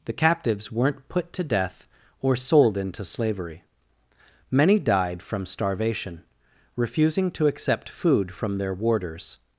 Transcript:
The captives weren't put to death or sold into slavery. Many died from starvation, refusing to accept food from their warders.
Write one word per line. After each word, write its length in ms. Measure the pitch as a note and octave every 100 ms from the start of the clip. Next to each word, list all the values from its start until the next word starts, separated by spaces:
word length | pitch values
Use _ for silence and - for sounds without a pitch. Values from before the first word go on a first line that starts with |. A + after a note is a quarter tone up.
The 80 | -
captives 580 | A#2 D#3+ E3+ A#2+ G#2 -
weren't 360 | A2 C3+ - _
put 240 | F3+ E3+
to 100 | -
death 420 | D#3 G2+ F#2 - - _ _ _
or 140 | C3+
sold 420 | B2 - D#3 B2 G2
into 260 | F#2+ -
slavery. 600 | G2 - A2+ G2 E2+ D#2+ _ _ _ _ _ _ _ _ _
Many 300 | C3 D#3+ G#3
died 420 | B2 G2 F2+ F2
from 240 | - G2+
starvation, 760 | F#2 - G2 F#2+ A2+ A2+ G2 E2 _ _ _ _ _ -
refusing 560 | A#2+ - D#3 F3 F#3
to 160 | - D3+
accept 420 | C#3+ - A2+ -
food 420 | - F3 B2 F#2+
from 260 | - G#2+ G2
their 160 | G2
warders. 680 | F#2 A2+ A2+ F2+ E2 - - _